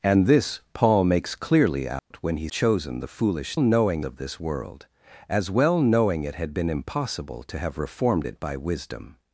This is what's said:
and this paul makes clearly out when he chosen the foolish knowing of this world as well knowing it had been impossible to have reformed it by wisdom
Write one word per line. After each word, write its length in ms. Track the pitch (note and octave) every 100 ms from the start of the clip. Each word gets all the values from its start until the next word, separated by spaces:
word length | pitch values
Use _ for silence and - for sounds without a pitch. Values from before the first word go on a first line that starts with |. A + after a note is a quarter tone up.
and 220 | G2 G2
this 360 | F#2+ C#3+ - - _
paul 300 | - A2+ G#2
makes 320 | F2+ F2+ -
clearly 520 | - - D#3+ A2 C#2 C2
out 300 | C2 _ -
when 140 | E2 D#2
he 100 | D#2
chosen 500 | - A#2+ G2+ D2 B1
the 120 | C2+
foolish 440 | - G#2+ E2 C2+ -
knowing 440 | B2 A2+ G#2+ D#2+
of 140 | C2+ B1
this 240 | C2+ -
world 460 | D#2+ C#2+ G1+ G1+ - _ _ - -
as 200 | G2+ F2+
well 320 | G2 D3+ F3
knowing 440 | B2+ A2+ G#2+ D#2+
it 100 | D2
had 180 | D2+ D#2+
been 160 | D2+ E2+
impossible 760 | D2+ - D3 C3 - C#2+ A#1+
to 140 | - C#2+
have 180 | D#2+ D2
reformed 480 | C#2+ - B2 F#2
it 160 | C2 -
by 160 | D2+ C#2
wisdom 640 | D#2 D#2+ - A#1 A1+ - _